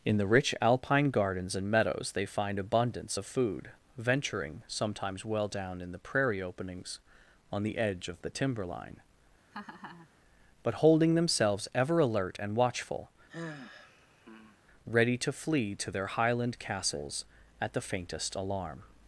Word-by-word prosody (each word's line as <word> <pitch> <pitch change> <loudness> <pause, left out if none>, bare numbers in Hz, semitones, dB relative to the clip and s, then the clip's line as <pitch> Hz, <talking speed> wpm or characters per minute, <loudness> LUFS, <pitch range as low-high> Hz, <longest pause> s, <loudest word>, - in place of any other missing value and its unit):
In 110 - +3
the 100 - +2
rich 135 +8 +5
alpine 140 +4 +5
gardens 95 -5 0
and 95 +1 -3
meadows 110 0 +2
they 95 - 0
find 100 0 -3
abundance 110 +1 0
of 100 - -6
food, 125 - -2 0.3
venturing 125 +4 -1
sometimes 100 -2 -4
well 105 -2 -1
down 95 -2 -7
in 90 0 -10
the 90 - -12
prairie 135 -6 +1
openings 90 0 -9 0.5
on 100 0 -3
the 105 - -3
edge 100 -6 -1
of 85 -1 -11
the - - -7
timberline, 110 -10 -5 1.6
but 115 - -1
holding 160 +1 +7
themselves 110 - +3
ever 130 +7 +3
alert 110 - +2
and 105 +2 -5
watchful, 125 0 0 1.7
ready 115 +1 +4
to 145 +2 -1
flee 135 -9 -1
to - - -5
their 95 -1 -3
highland 120 +1 +1
castles 70 -1 -3 0.3
at - - -3
the - - -2
faintest 85 -4 -5
alarm. 95 -4 -6
105 Hz, 140 wpm, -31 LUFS, 95-125 Hz, 1.7 s, holding